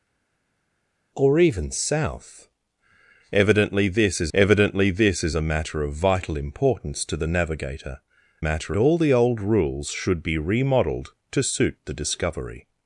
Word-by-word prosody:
or 135 +4 +4
even 145 - +3
South: 65 - -4 0.8
evidently 100 -1 +3
this 100 -1 +1
is 80 -4 -3
evidently 100 -1 +4
this 100 0 +2
is 85 -1 -2
a 80 -1 -2
matter 80 0 -3
of 70 -1 -5
vital 90 0 0
importance 75 - -2
to - - -6
the - - -4
navigator, 80 -5 -4 0.5
matter 80 +5 -3
all 150 +11 +4
the 155 -5 +3
old 120 -1 +3
rules 75 -10 -1
should 90 -5 -3
be 80 -2 -2
remodeled 110 - -1 0.2
to - - 0
suit - - 0
the - - -8
discovery. - - -5
95 Hz, 135 wpm, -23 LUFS, 80-110 Hz, 0.8 s, or